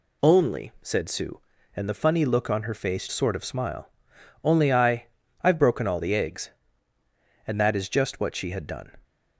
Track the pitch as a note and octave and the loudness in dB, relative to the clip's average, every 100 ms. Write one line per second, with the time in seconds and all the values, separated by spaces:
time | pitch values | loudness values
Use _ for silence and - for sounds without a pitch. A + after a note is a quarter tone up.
0 | _ _ D3+ F#3 C#3+ C#2+ - - - G2+ | _ _ 6 6 4 -4 -10 -14 -4 -4
1 | E2+ - D#2 - _ _ _ - G2 G2+ | -2 -6 -6 -8 _ _ _ -8 -6 0
2 | D#3 E3 C#3+ B2 - A2 A2 G#2+ G2 F#2+ | 0 2 2 0 0 -4 -4 -4 -4 -4
3 | - - B2+ F#2+ - B2+ A2+ C2+ - _ | -6 -2 -2 -2 -6 -6 -6 -8 -14 _
4 | _ - - _ D3 E3 C#3+ B2+ A#2+ A#2+ | _ -20 -20 _ 2 2 4 4 2 0
5 | - _ _ _ F3 E3 C3+ - G#2+ F2 | -8 _ _ _ 0 4 2 4 -2 -2
6 | E2+ G#2 E2 F2+ - _ _ _ _ _ | 0 0 -2 -6 -14 _ _ _ _ _
7 | _ _ _ _ - G#2 G#2 G#2 F#2 C#3 | _ _ _ _ -6 0 2 0 0 0
8 | C3+ - G2 - F2 F#2 D2 C#2 G1+ - | 0 -2 -4 -4 -6 -6 -8 -10 -12 -20
9 | _ _ _ | _ _ _